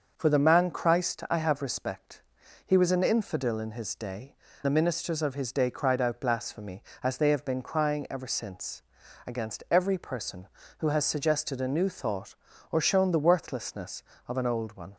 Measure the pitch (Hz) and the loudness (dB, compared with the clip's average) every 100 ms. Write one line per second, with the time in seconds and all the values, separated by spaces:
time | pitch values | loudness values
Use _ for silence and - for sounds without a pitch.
0 | _ _ 156 143 151 170 180 - 170 175 | _ _ 2 4 6 6 4 0 2 2
1 | 175 - - 165 160 143 131 - 107 98 | 0 -8 -4 -2 0 -2 -4 -6 -6 -8
2 | _ - _ _ - - _ 185 175 180 | _ -20 _ _ -20 -20 _ 4 4 2
3 | 185 226 - 151 127 110 110 110 107 - | 2 2 0 -2 -2 -2 -4 -6 -8 -6
4 | 101 95 135 _ _ - 139 147 170 160 | -6 -8 -10 _ _ -4 0 2 2 0
5 | - 156 151 131 127 139 127 - 135 127 | -4 -2 -2 -2 -4 0 0 2 0 2
6 | 123 113 127 117 - - 101 92 - - | 0 0 -2 -2 -4 -10 -10 -10 -14 -4
7 | 131 - 147 147 - 131 - 160 151 147 | -4 2 2 2 0 -4 -2 -2 0 -2
8 | - 135 151 - 104 90 - - _ _ | -4 -8 -6 -6 -6 -10 -12 -12 _ _
9 | - - - 120 110 - - 175 185 190 | -20 -14 -8 -6 -6 -8 2 2 4 -2
10 | - 120 - 90 92 _ - _ 156 147 | -2 -6 -6 -10 -14 _ -20 _ 0 2
11 | - 147 156 147 - 127 131 151 190 - | 0 0 0 0 -2 -4 0 2 0 -2
12 | 117 98 104 - _ - - 160 - 190 | -2 -2 -6 -20 _ -20 -2 0 2 2
13 | 190 165 151 180 - 120 - 104 92 - | 4 4 4 2 0 -8 -6 -8 -10 -12
14 | _ - - 127 123 117 110 101 90 | _ -20 -6 -2 0 -2 -4 -8 -12